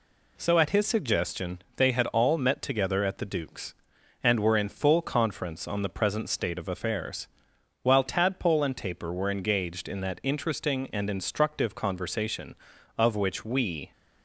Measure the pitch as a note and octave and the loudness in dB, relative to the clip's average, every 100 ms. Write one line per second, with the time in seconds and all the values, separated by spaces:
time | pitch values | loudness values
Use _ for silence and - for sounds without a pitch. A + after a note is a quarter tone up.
0 | _ _ _ _ - E3+ D#3 G3+ G#3 A3 | _ _ _ _ 4 4 6 2 2 -2
1 | C3 F#2+ F2 - F2 F2+ _ - C3 A#2+ | 2 2 2 -2 -4 -4 _ 0 2 2
2 | A#2+ A2+ B2 D#3+ B2+ C#3 - A2 F#2+ F#2+ | 0 2 2 2 0 0 -4 -2 0 2
3 | G2 - G2+ F#2 D#2+ - - _ _ _ | 0 -2 -6 -4 -6 -12 -16 _ _ _
4 | _ _ B2 A#2+ G#2+ A2 G2+ - D3 E3 | _ _ 2 4 4 4 0 2 4 4
5 | - B2+ A2+ - F2 D#2+ - G2+ G2 - | 2 2 2 0 -8 -8 -6 -2 -2 0
6 | G#2+ G#2 - - F#2+ E2+ E2 F2+ A2+ G2+ | 0 0 -6 -4 -4 -4 -6 -4 -2 -4
7 | - - - _ _ _ _ _ B2+ C3+ | -6 -10 -14 _ _ _ _ _ 4 4
8 | C3 - F3+ F#3 E3+ D#3 C#3 B2+ G2+ F2 | 4 0 0 2 0 2 0 -2 -6 -4
9 | E2+ F2+ G2 G2 G2 G2+ F2+ F2+ - G2 | -4 -2 0 0 0 0 -2 -6 -8 -4
10 | F#2+ F#2 C3 D3 E3+ C#3+ D3 C3+ C3 G#2 | -4 -4 -4 -4 -4 -4 -2 -2 -4 -4
11 | G2+ G2 - - D3+ - A#2 - G#2 F#2 | -2 -2 -6 0 0 2 -2 0 -4 -2
12 | F2+ - A2 - C#2+ - - - _ - | -4 -4 -4 -6 -10 -16 -20 -20 _ 2
13 | A#2 G#2+ F#2+ - A2 C3 A2 D#2+ D2 _ | 2 4 0 -2 -4 -2 -2 -4 -10 _
14 | _ _ | _ _